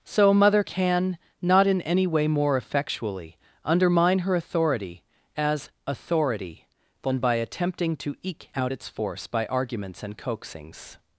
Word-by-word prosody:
So 205 -2 +5
a - - +6
mother 205 +1 +6
can 185 -2 0 0.2
not 185 +2 +6
in 190 -2 +3
any 185 +3 +2
way 155 -3 +1
more 145 -2 +2
effectually 105 - -4 0.3
undermine 175 +2 +4
her 185 0 0
authority, 140 - -1 0.3
as 150 -1 -1 0.2
authority, 130 - -2 0.4
than 130 -1 0
by 120 -1 +2
attempting 165 +7 -2
to 145 0 -6
eke 185 -3 -8
out 130 -1 -1
its 135 - -7
force - - -6
by 115 -2 -2
arguments 115 -8 -4
and 105 0 -9
coaxings. 80 - -9
150 Hz, 145 wpm, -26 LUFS, 120-180 Hz, 0.4 s, a